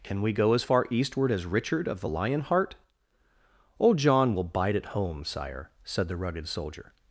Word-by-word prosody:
Can 100 0 -5
we 110 +1 +1
go 110 +2 +4
as 120 0 +3
far 125 +1 +3
eastward 130 +1 0
as 95 -6 -1
Richard 115 - -1
of 90 - -4
the - - -4
Lion 130 - -1
Heart?" 175 +6 +1 1.0
"Old 230 -4 +6
John 135 -5 +5
will 90 -1 -1
bide 95 +4 -1
at - - -3
home, 85 -8 -5
sire," - - -8
said - - -2
the 90 - -5
rugged 85 -3 -6
soldier. - - -8
110 Hz, 195 wpm, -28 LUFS, 90-135 Hz, 1.0 s, Old